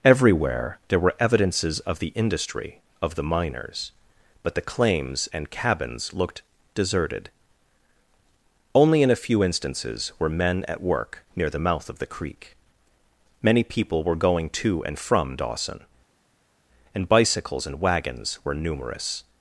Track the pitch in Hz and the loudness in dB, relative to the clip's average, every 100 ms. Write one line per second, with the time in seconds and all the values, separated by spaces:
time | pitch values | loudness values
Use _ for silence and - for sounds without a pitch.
0 | 135 131 123 85 71 60 60 - _ 92 | 8 8 6 6 2 -2 -6 -10 _ 2
1 | 90 - 117 117 95 - 82 76 - 87 | 2 2 2 4 2 0 -4 -4 -6 -6
2 | 80 - 110 85 - - - - _ _ | -6 -2 -2 -2 -4 -8 -10 -16 _ _
3 | 85 80 76 82 82 60 - - - _ | -6 -4 -2 -2 -2 -6 -12 -12 -14 _
4 | _ _ _ _ 85 - - - 117 82 | _ _ _ _ -4 -4 -6 0 0 0
5 | 65 67 - 78 73 - 120 85 64 60 | -4 -6 -6 -8 -10 -6 -2 -2 -4 -8
6 | - - 90 - _ _ _ - 95 98 | -10 -4 -4 -4 _ _ _ -4 -2 0
7 | 80 52 - _ _ _ _ _ _ _ | -2 -6 -12 _ _ _ _ _ _ _
8 | _ _ _ _ _ _ _ 135 151 156 | _ _ _ _ _ _ _ 4 6 6
9 | 131 117 - 110 92 85 69 67 60 57 | 4 4 2 4 4 0 -6 -6 -8 -8
10 | - - 80 80 90 92 - 82 92 73 | -10 -2 -2 2 0 0 -4 -4 0 -2
11 | 55 - _ - 78 73 85 82 - - | -2 -14 _ -4 -2 0 0 0 -4 -10
12 | - - 76 - - _ _ _ _ _ | -10 -8 -10 -10 -20 _ _ _ _ _
13 | _ _ _ _ 110 117 117 - 101 82 | _ _ _ _ 4 4 2 -2 0 0
14 | 82 80 90 87 80 - 113 85 - 71 | 0 2 2 2 -2 -2 0 0 -4 -8
15 | - 110 67 65 58 - - - _ _ | 0 0 0 -4 -6 -4 -8 -10 _ _
16 | _ _ _ _ _ _ _ _ _ 101 | _ _ _ _ _ _ _ _ _ -6
17 | 90 113 113 - - 67 - 69 92 85 | 4 4 4 0 -6 -8 -8 -2 0 0
18 | - 62 53 - 71 73 82 73 62 - | -4 -8 -10 -8 -6 -4 -4 -4 -8 -10
19 | - - _ _ | -10 -10 _ _